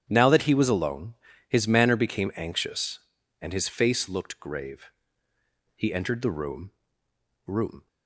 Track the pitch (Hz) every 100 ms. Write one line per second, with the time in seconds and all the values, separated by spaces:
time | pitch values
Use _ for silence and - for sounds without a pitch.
0 | _ 107 127 156 147 139 127 98 78 69
1 | 101 - _ _ _ 123 107 113 120 117
2 | 113 - 95 - 82 82 - - - -
3 | _ _ _ _ 80 95 - - 120 123
4 | - 92 - - 71 71 67 67 - _
5 | _ _ _ _ _ _ _ _ 107 87
6 | 92 120 123 76 73 65 98 _ _ _
7 | _ _ _ _ - 101 101 69 _ _